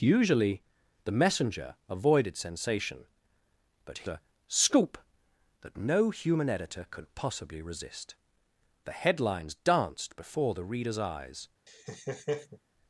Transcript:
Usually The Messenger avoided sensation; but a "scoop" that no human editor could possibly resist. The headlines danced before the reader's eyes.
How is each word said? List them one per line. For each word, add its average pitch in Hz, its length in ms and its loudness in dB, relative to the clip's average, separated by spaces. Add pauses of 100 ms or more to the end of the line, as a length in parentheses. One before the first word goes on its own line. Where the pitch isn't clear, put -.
Usually 131 600 4 (420)
The 107 60 -2
Messenger 113 640 0 (120)
avoided 107 480 2
sensation; 87 680 -4 (800)
but - 240 -10
a 82 120 -8 (280)
"scoop" - 500 4 (640)
that - 180 -14
no 180 320 2
human 156 400 0
editor 87 400 -6
could - 240 -14
possibly 80 480 -6
resist. 80 540 -12 (720)
The 127 60 -8
headlines 101 640 0
danced 143 600 2
before 127 400 -2
the 90 80 -6
reader's 117 340 -4
eyes. 76 500 -6 (1400)